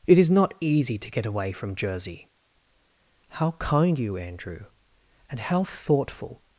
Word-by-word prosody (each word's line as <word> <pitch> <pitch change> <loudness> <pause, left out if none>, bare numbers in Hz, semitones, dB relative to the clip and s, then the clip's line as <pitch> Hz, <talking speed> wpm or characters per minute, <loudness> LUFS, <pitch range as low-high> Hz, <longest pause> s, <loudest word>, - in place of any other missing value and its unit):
It 180 - +10
is 185 -3 +7
not 190 +1 +5
easy 150 -8 +1
to 105 - -9
get 115 - -3
away 100 -3 -3
from 95 +1 -8
Jersey."" 95 -3 -6 1.0
How 160 +1 -1
kind 160 -1 +2
you, 100 -5 -3
Andrew, 90 0 -11 0.6
and 130 -4 -8
how 180 - 0
thoughtful 145 -6 -2
125 Hz, 145 wpm, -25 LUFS, -, 1.0 s, It